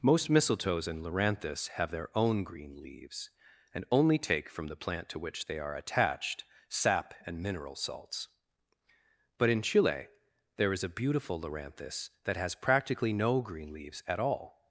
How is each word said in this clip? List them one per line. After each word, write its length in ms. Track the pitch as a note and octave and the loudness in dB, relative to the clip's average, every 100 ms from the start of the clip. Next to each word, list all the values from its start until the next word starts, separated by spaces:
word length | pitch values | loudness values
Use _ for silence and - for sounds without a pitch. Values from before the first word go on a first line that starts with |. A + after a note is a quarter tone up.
Most 280 | B2 D#3+ - | 6 4 6
Mistletoes 560 | D#3 - G#2 F#2+ E2+ E2 | 4 6 2 2 0 -2
and 160 | D#2+ | -4
Loranthus 640 | E2 F#2 G#2 G#2 D#2 D2 - | -2 2 2 2 -4 -6 -8
have 180 | - E2+ | -4 -2
their 180 | E2+ - A2 | -2 -2 2
own 260 | A2+ A2 | 2 2
green 380 | F2+ E2 D2 C#2 | -2 -8 -12 -14
leaves, 480 | C#2+ C2+ C2 - - _ - - _ | -14 -14 -14 -12 -14 _ -20 -20 _
and 140 | F2 - | -8 2
only 260 | B2+ D#3+ D#3 | 6 6 4
take 320 | - D#2 - | 2 0 0
from 160 | - | -8
the 100 | D2+ | -8
plant 340 | D#2 - E2+ - | -6 -4 -4 -4
to 100 | D#2+ | -6
which 260 | E2 - | -6 -6
they 140 | - D#2+ | -6 -6
are 160 | D2 | -4
attached 680 | C#2+ - - F#2+ C2+ - - - - _ | -6 -2 2 2 0 -6 -8 -14 -20 _
sap 440 | - A2 F#2 - - | 0 2 2 -2 -12
and 160 | - E2+ | -10 -4
mineral 360 | G2 F2+ C#2 | -4 -4 -8
salts. 520 | C2+ - C2 - - - _ _ _ _ _ _ _ _ _ _ _ | -8 -8 -8 -10 -12 -12 _ _ _ _ _ _ _ _ _ _ _
But 140 | A#2 | 2
in 100 | A2 | 2
Chile 460 | A2 G#3 B2+ C#2+ - _ _ _ _ - | 4 4 4 0 -10 _ _ _ _ 0
there 160 | G2+ | 0
is 100 | F#2+ | 2
a 60 | F#2 | -2
beautiful 500 | E2+ B2+ D3 - E2+ | -2 0 0 -2 -4
Loranthus 680 | D#2+ D2+ C#2+ - C2+ - - _ | -4 -6 -8 -10 -10 -10 -12 _
that 120 | - | -4
has 200 | F2+ F2+ | -2 -2
practically 580 | - - C3 - C3 A2+ | -2 2 2 2 0 0
no 280 | G#2 A2 C3 | 2 2 2
green 300 | G#2+ D#2+ D2+ | -2 -8 -8
leaves 300 | D2+ D2 - - | -10 -12 -10 -4
at 120 | F2+ | -2
all. 380 | G#2+ - - _ _ | 0 -2 -6 _ _